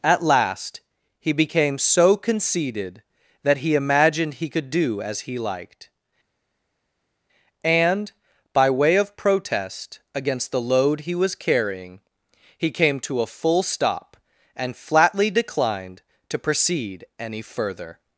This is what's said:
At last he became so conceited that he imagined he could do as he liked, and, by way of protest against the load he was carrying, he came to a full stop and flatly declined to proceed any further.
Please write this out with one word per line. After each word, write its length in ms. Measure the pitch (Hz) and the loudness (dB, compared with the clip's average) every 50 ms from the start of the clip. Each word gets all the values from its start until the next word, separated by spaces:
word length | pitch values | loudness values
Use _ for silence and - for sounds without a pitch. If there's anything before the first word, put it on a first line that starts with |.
| - | 4
At 200 | 156 175 - 170 | 2 2 2 4
last 580 | 156 143 127 113 95 95 - - - - - _ _ _ _ _ _ _ _ | 2 4 4 2 0 -4 -8 -12 -16 -16 -18 _ _ _ _ _ _ _ _
he 140 | _ 160 151 | _ -2 0
became 440 | 143 160 - - 165 147 143 139 | 0 0 0 2 0 0 0 0
so 400 | 139 - - - 175 170 185 202 | -2 -2 0 4 4 6 4 4
conceited 840 | 208 - 226 226 214 - - - 180 151 131 113 107 98 92 90 - _ _ _ _ _ _ _ _ - | 2 0 -2 -2 -2 -2 -4 -2 -2 -4 -4 -4 -6 -8 -8 -10 -16 _ _ _ _ _ _ _ _ 0
that 140 | 139 143 | 0 0
he 180 | 139 131 160 151 | 2 2 0 0
imagined 600 | 143 139 139 139 143 151 160 147 156 165 151 135 | 0 2 2 4 4 4 4 4 0 -4 -4 -4
he 140 | - 170 143 | -8 -10 -4
could 200 | - 165 143 131 | -4 -6 -6 -2
do 320 | 131 175 165 131 107 98 | -2 0 0 0 -2 -4
as 200 | 101 104 107 - | -6 -6 -8 -8
he 180 | - - 127 123 | -8 -8 -8 -6
liked, 500 | 113 104 95 90 87 _ _ _ - _ _ _ _ _ _ _ _ _ _ _ _ _ _ _ _ _ _ _ _ _ _ _ _ _ _ _ _ _ _ _ _ _ _ _ | -6 -6 -6 -8 -12 _ _ _ -20 _ _ _ _ _ _ _ _ _ _ _ _ _ _ _ _ _ _ _ _ _ _ _ _ _ _ _ _ _ _ _ _ _ _ _
and, 500 | - 165 165 165 165 170 185 208 208 - _ _ _ _ _ _ _ _ | -2 0 2 2 2 2 0 -2 -4 -10 _ _ _ _ _ _ _ _
by 160 | _ 135 135 135 | _ 4 4 4
way 280 | 131 127 143 156 175 | 4 4 4 4 4
of 200 | 196 208 202 _ | 4 2 0 _
protest 840 | - - 202 196 196 - - 120 104 95 95 - - - _ - - _ _ _ | -2 0 2 2 2 0 -4 -4 -4 -4 -6 -10 -14 -16 _ -20 -20 _ _ _
against 360 | 135 135 139 131 123 - - | -4 -4 -2 -4 -4 -6 -4
the 100 | - 127 | -4 -4
load 400 | 117 120 127 131 135 147 151 147 | 0 2 2 4 4 2 0 -2
he 140 | 143 165 175 | -4 -6 -2
was 200 | 175 185 190 - | -2 -2 -2 -2
carrying, 680 | _ - 170 147 123 110 101 95 92 92 90 90 95 _ _ _ _ _ _ _ _ _ _ _ | _ -2 0 0 0 0 -2 -6 -8 -12 -14 -18 -20 _ _ _ _ _ _ _ _ _ _ _
he 140 | _ - 160 | _ -4 -4
came 280 | 123 - 170 147 139 131 | 0 2 2 2 2 0
to 220 | - - 139 120 | -4 -4 -2 -2
a 60 | 113 | -2
full 360 | - - - - 160 165 180 | -4 -6 -2 0 2 2 2
stop 540 | 190 - - - 143 113 95 - - _ - _ _ _ _ _ _ _ _ | 0 -2 -4 0 0 0 0 -2 -8 _ -20 _ _ _ _ _ _ _ _
and 200 | 131 127 127 123 | -8 -8 -8 -8
flatly 540 | - - - 156 156 160 233 - 196 208 214 | -12 -6 2 6 6 6 6 4 0 0 2
declined 720 | 180 - - - - 156 127 113 104 95 92 92 92 - _ _ _ _ _ _ | 0 -2 -2 -2 -2 -2 0 0 -2 -4 -8 -12 -16 -20 _ _ _ _ _ _
to 80 | - | -8
proceed 680 | 135 - 151 147 - - - 180 151 117 98 95 87 - _ _ - | -4 -2 -2 0 0 0 0 0 -2 -4 -6 -10 -12 -18 _ _ -12
any 220 | 117 113 110 110 | -10 -8 -8 -10
further. 580 | 110 - - - 110 101 92 90 87 82 85 _ _ _ _ | -10 -10 -6 -4 -4 -4 -4 -8 -12 -14 -14 _ _ _ _